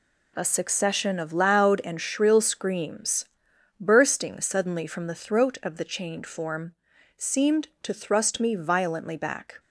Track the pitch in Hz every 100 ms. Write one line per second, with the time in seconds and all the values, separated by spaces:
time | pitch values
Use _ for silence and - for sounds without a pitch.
0 | _ _ _ - 175 - 180 - 202 196
1 | 202 185 160 165 190 208 202 196 - 165
2 | - - 214 220 214 - 190 185 151 -
3 | - - - _ _ _ _ _ 208 226
4 | 269 - - - - 190 180 170 156 -
5 | 170 160 - 214 262 - 180 160 165 -
6 | 175 165 - - 160 160 165 _ _ _
7 | _ _ - 269 285 311 294 _ - 196
8 | - 208 214 - 233 208 156 180 180 165
9 | - 160 151 - - - _